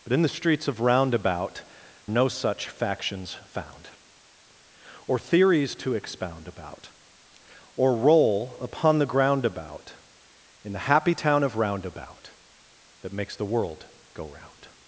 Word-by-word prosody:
But 120 - -4
in 135 - +4
the 160 - +3
streets 155 -1 0
of 125 -6 -3
Roundabout 120 -8 +1 0.5
No 125 +4 +3
such - - -3
factions 95 -3 -5
found, - - -12 1.2
Or - - 0
theories 170 -6 +3
to 130 - -3
expound 85 -6 -8
about, - - -16 0.9
Or 130 -1 +3
roll 125 -3 +4
upon 155 +5 +2
the 145 - +2
ground 135 0 +2
about, 80 -9 -6 0.7
In 100 - -9
the 100 - -7
happy 155 +4 +4
town 145 -3 +2
of 130 -5 -1
Roundabout, 100 -5 -5 0.7
That - - -11
makes 100 0 -7
the 105 - -5
world 100 -7 -4 0.3
go 80 - -10
round. 70 -2 -20
125 Hz, 135 wpm, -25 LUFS, 100-145 Hz, 1.2 s, in